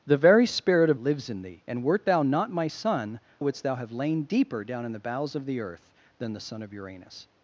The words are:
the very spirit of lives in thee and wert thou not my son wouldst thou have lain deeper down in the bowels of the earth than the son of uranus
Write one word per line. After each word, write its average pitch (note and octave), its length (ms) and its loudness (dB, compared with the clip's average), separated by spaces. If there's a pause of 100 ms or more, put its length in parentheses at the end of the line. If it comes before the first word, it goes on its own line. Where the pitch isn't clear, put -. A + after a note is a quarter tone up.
the C#3+ 120 6
very F#3+ 280 8
spirit E3+ 440 4
of C#3 100 2
lives C3 340 -2
in G2+ 140 -6
thee F2+ 240 -14
and A#2+ 180 -6
wert F3 220 0
thou F3 160 2
not D3+ 300 0
my E3+ 160 -4
son A#2+ 540 -4 (180)
wouldst C#3+ 240 -4
thou C3+ 140 -4
have A#2+ 160 -10
lain D3 320 -2
deeper E3 400 -2
down A#2+ 220 -8
in A2+ 60 -8
the A2 80 -10
bowels C3+ 360 -6
of C#3 100 -8
the C3 140 -6
earth F2+ 320 -12 (260)
than A2+ 140 -8
the G#2 80 -10
son A2 220 -12
of G#2 100 -14
uranus F#2+ 560 -16 (160)